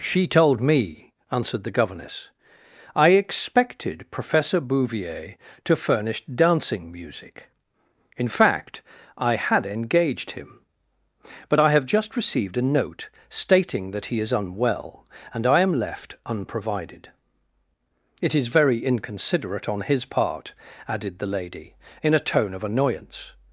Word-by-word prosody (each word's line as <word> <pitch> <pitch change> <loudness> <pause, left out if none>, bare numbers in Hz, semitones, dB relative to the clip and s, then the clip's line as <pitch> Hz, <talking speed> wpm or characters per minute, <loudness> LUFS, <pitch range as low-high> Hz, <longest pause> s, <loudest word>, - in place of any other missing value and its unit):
"She 185 0 +1
told 160 -7 +5
me," 125 - 0 0.2
answered - - -3
the - - -7
governess. - - -3 0.6
"I 150 +2 +8
expected 200 +6 +2
Professor 155 +3 +1
Bouvier 125 - -3 0.3
to - - +4
furnish 110 +1 -1
dancing 135 - +1
music 85 0 -15 0.7
in 125 - -1
fact, 115 - +2 0.3
I - - +1
had - - +1
engaged 115 +8 0
him - - -15 0.9
but 150 0 +5
I 155 0 +6
have 150 -2 +4
just 215 - 0
received 110 - -2
a - - +2
note 145 - -1 0.2
stating 185 - +1
that 105 0 -6
he 115 -3 -3
is 110 - -4
unwell, 105 +4 -3 0.3
and 115 +1 -5
I 130 - +6
am 185 -2 +3
left - - -6
unprovided. 105 -3 -6 1.1
It - - 0
is 140 -5 +2
very 130 -3 +3
inconsiderate 115 -5 -2
on 105 -1 -3
his 130 +4 0
part," - - -3 0.3
added 95 -3 -6
the 100 - -4
lady, 95 -3 -7 0.3
in 155 0 +2
a 155 - +3
tone 100 -3 +1
of 95 - -10
annoyance. 120 +5 -3
125 Hz, 135 wpm, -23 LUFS, 105-155 Hz, 1.1 s, I